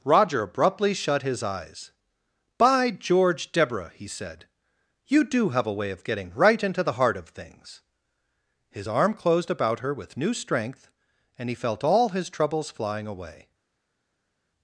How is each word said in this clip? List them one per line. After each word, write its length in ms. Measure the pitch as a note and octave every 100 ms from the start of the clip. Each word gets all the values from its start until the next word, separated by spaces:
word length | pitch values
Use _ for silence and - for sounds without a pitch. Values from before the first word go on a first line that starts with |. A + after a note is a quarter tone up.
Roger 380 | C3 E3+ F3+ C3+
abruptly 520 | G2+ - E3 F#3+ G3+
shut 280 | G3 - C#3+
his 220 | C3+ A#2
eyes. 480 | A2 F#2+ D#2 - - _ _ _ _ _ _ _
"By 340 | A#3+ C4 B3
George, 600 | F#3 - F3+ F3+ E3+ -
Deborah," 400 | F3 D3 A2 E2
he 140 | - G2+
said, 400 | - F#2 D#2+ - _ _ _ _ _
"you 180 | _ D4
do 260 | D4 B3+ G3+
have 180 | B2 A2
a 60 |
way 180 | G2+ G2+
of 120 | F#2
getting 300 | - G#2 F2+
right 300 | G2 F#3+ A3+
into 180 | G3 F#3
the 160 | D3+ A2+
heart 200 | B2 F#2+
of 120 | E2
things!" 520 | - D#2+ - - - _ _ _ _ _ _ _ _ _
His 200 | G#2 G2
arm 280 | A#2 F#3
closed 360 | G#3 F3 E3+ E3+
about 300 | E3+ A#2 A#2
her 140 | C#3+
with 220 | C3+ F2 -
new 180 | F3
strength 580 | A#3+ - C3+ A2 - _ _ _ _ _ -
and 80 | A#2+
he 60 |
felt 300 | A#2+ B2 G#2+
all 240 | C#3+ G#3 A#3+
his 200 | F#3 F3
troubles 400 | - D3+ D#3 D3+
flying 380 | - G#2+ G#2+ G#2+
away. 420 | F#2+ E2 D2 - _ _ _ _ _ _ _ _ _ _ _